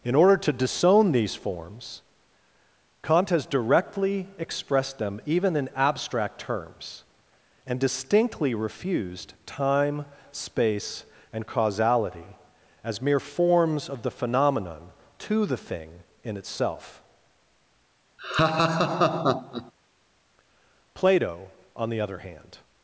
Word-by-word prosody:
In 120 +2 -1
order 190 +6 +8
to 150 - 0
disown 180 +10 +5
these 115 -7 +1
forms 90 +7 -9 1.0
Kant 175 +5 +3
has 165 -6 +1
directly 185 - +1
expressed 135 -4 -2
them 105 0 -4
even 175 +3 +1
in 140 -3 -2
abstract 135 -6 -1
terms, - - -8 0.6
and 125 -1 -4
distinctly 135 - +1
refused 110 - -5
time, 145 +1 0 0.3
space, 110 -6 -2 0.3
and 110 0 -7
causality 110 -5 0 0.5
as 115 0 -5
mere 140 +1 +2
forms 160 +1 +2
of 135 -5 -9
the - - -2
phenomenon 120 - -1 0.3
to 215 0 0
the - - -2
thing 80 +1 -11 0.2
in 110 -4 -7
itself. 95 - -6 3.9
Plato, 95 - +2 0.2
on 115 0 -4
the 115 -1 -3
other 100 -3 -5
hand 85 -5 -17
130 Hz, 100 wpm, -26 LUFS, 110-160 Hz, 3.9 s, order